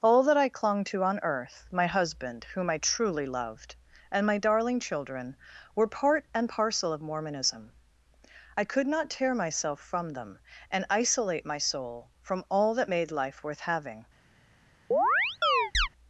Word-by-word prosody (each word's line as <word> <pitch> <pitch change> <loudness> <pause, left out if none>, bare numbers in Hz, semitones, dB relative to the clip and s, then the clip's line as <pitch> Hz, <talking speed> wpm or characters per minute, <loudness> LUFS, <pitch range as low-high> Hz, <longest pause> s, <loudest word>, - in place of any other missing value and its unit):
All 235 +3 +8
that 300 +1 +5
I 280 -2 +5
clung 205 -4 0
to 195 -1 -2
on 190 +2 +1
earth, 135 -5 -4
my 180 -1 +3
husband, 160 -10 -2
whom 180 -2 -1
I 155 - -1
truly 170 -4 +1
loved, 120 - -7 0.3
and 200 +1 +1
my 210 -1 +3
darling 225 +3 +2
children, 130 - -6 0.4
were 220 +1 +5
part 285 +6 +2
and 230 +1 0
parcel 215 -6 0
of 155 0 -6
Mormonism. 145 -8 -2 0.8
I 205 - +2
could 270 +7 0
not 310 0 0
tear 260 -1 0
myself 155 -6 -2
from 175 -3 -5
them, 120 -9 -12 0.3
and 190 -1 0
isolate 205 - +2
my 150 0 -3
soul 120 -4 -3
from 185 -1 -5
all 210 +3 +4
that 255 -6 0
made 170 -3 -1
life 135 0 -4
worth 150 0 -7
having. 145 -10 -4
180 Hz, 155 wpm, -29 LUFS, 145-220 Hz, 0.8 s, All